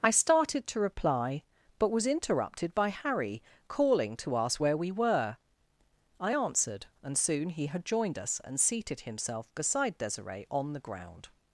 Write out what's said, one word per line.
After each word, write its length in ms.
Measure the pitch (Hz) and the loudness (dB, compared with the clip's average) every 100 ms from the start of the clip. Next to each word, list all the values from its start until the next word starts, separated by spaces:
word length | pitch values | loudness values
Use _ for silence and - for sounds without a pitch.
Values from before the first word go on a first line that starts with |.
I 60 | 226 | 6
started 560 | 220 - 320 311 285 - | 4 6 6 6 -2 -4
to 120 | 226 | -2
reply, 640 | 202 - 160 127 120 143 _ _ _ _ | -2 2 2 2 0 -4 _ _ _ _
but 140 | 214 | 2
was 160 | 226 233 | 2 0
interrupted 680 | 311 - 147 104 - 170 | 0 2 0 0 -4 -2
by 160 | 214 208 | 0 0
Harry, 520 | 202 294 233 107 107 - - _ | 0 -2 -2 -2 -6 -12 -20 _
calling 480 | - 285 220 107 113 | 2 4 4 2 -4
to 180 | - | -2
ask 260 | 120 117 - | 0 0 2
where 180 | 147 151 | 2 2
we 140 | 175 | -2
were. 460 | 190 233 175 110 113 _ _ _ _ _ _ _ _ | 0 2 2 0 -6 _ _ _ _ _ _ _ _
I 120 | 185 | -2
answered, 560 | 285 214 - - 104 - _ | 0 0 0 -2 -6 -12 _
and 140 | - 143 | -4 -2
soon 320 | - 147 170 | 0 0 -2
he 180 | 160 147 | -2 -4
had 180 | 175 | -4
joined 340 | - 226 214 135 | -2 -2 0 -4
us 220 | - - | -6 -6
and 140 | - 135 | -4 0
seated 420 | - 233 - 139 | 2 0 -6 -8
himself 460 | - 107 - 113 113 | -8 -6 -6 -6 -8
beside 440 | - 151 277 254 160 | -4 -2 0 0 -2
Desiree 480 | 107 - 98 95 - | -6 -4 -8 -10 -4
on 220 | 139 143 | -4 -2
the 80 | 147 | -6
ground. 480 | 117 95 87 85 - _ _ | -8 -10 -10 -16 -20 _ _